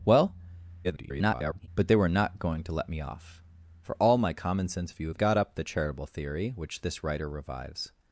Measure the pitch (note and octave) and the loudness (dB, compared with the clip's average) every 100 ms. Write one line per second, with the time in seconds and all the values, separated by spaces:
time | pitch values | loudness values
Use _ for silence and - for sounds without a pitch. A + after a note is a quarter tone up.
0 | - B2 F#3+ - - - - - - - | 8 6 6 -2 -16 -16 -16 -6 -6 -6
1 | - C#2+ G#2 - - - - - F#2+ A2 | -8 0 0 2 -4 -6 -4 0 6 6
2 | F2+ F#2 G#2 - F2 D#2+ D#2+ D#2 C#2 D#2+ | 6 4 2 0 -2 -2 -4 -4 -4 -6
3 | C#2 D2 - - - - - - - - | -6 -10 -16 -20 -20 -20 -20 -20 -10 2
4 | A2 B2 F#2+ D#2+ F2+ F#2+ F2+ F#2 F2 - | 4 6 2 0 -2 0 -2 -4 -6 -6
5 | D#2+ D#2+ G#2 G#2+ G2+ - - - D2+ C2+ | -6 0 2 4 0 -4 -4 -2 -2 -4
6 | D2 - D2 D2+ A2 A2+ D#2 - F2 - | -8 -6 -6 -4 -4 -6 -10 -6 -6 -4
7 | D#2+ D2+ D2+ D2 D2 C2 C2 - - _ | -4 -4 -4 -8 -8 -10 -10 -10 -12 _
8 | _ | _